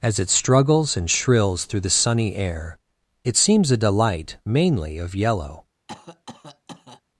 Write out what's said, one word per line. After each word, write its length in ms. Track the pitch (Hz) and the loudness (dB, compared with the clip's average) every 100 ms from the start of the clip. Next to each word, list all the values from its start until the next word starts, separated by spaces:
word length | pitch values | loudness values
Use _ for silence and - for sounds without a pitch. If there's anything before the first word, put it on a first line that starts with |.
As 140 | 117 104 | -2 -2
it 140 | 92 | 0
struggles 640 | - - 131 139 156 151 - | 0 4 4 6 2 0 -4
and 100 | 85 | -2
shrills 580 | - - 120 101 90 | -2 2 2 2 -2
through 160 | - 104 | -4 -4
the 80 | 92 | 0
sunny 420 | - 120 117 110 | 0 2 0 -2
air, 460 | 95 95 82 82 - _ _ _ _ | -4 -6 -6 -10 -16 _ _ _ _
it 140 | 127 - | -2 0
seems 320 | - 214 160 | 4 4 4
a 80 | 120 | 2
delight 600 | 107 98 113 85 80 - | 2 2 0 -2 -8 -12
mainly 540 | 104 127 180 120 78 78 | -2 0 2 0 -4 -8
of 160 | 87 | -8
yellow. 520 | 98 110 104 73 76 _ _ - - - 175 - - 147 - - 170 131 120 _ | -2 -2 -2 -6 -16 _ _ -20 -20 -20 -20 -20 -20 -20 -20 -20 -20 -20 -20 _